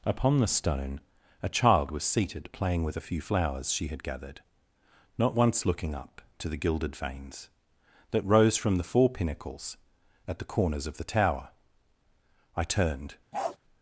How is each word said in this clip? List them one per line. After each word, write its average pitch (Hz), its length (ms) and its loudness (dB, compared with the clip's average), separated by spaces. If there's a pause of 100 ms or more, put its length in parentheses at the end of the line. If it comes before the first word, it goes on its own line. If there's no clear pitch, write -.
Upon 131 340 2
the 120 100 4
stone 69 520 -2 (440)
a 101 60 -2
child 85 420 4
was 76 120 -4
seated - 480 -2
playing 90 320 0
with 78 140 -2
a - 100 -10
few 82 140 -2
flowers 73 520 0
she - 160 -4
had 73 160 -6
gathered, 69 380 -8 (760)
not 120 180 2
once 117 300 2
looking 85 280 0
up - 280 -12 (180)
to - 80 -6
the 76 100 -4
gilded 80 380 0
vanes 67 540 -10 (640)
that 107 140 0
rose 110 300 6
from 98 220 2
the 82 80 0
four 127 240 4
pinnacles 73 680 -6 (480)
at - 140 -6
the - 60 -6
corners 78 420 0
of 78 120 -10
the - 60 -8
tower. 82 460 0 (1040)
I 82 80 0
turned 76 520 -2 (680)